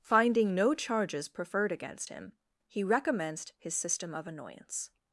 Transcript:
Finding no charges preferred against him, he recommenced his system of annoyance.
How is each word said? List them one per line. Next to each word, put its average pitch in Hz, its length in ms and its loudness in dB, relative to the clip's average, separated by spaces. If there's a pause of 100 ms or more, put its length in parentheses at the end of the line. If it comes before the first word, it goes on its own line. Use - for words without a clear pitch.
Finding 220 540 6
no 214 180 4
charges 214 560 -2
preferred 190 420 -2
against - 380 -8
him, - 260 -14 (340)
he 202 160 -4
recommenced 196 760 0
his 165 180 -8
system 170 400 -4
of 160 120 -8
annoyance. 143 640 -12 (220)